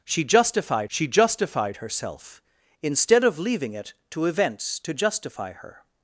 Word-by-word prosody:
She 165 - -1
justified 220 - +2
she 155 +8 -3
justified 205 - +1
herself, 110 -1 -7 0.4
instead 225 - +4
of 230 -9 +2
leaving 195 - -4
it 105 -1 -13 0.2
to 160 +1 -3
events 170 - -2
to 160 - -7
justify 215 +4 -4
her. - - -21
175 Hz, 140 wpm, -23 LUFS, 135-225 Hz, 0.4 s, instead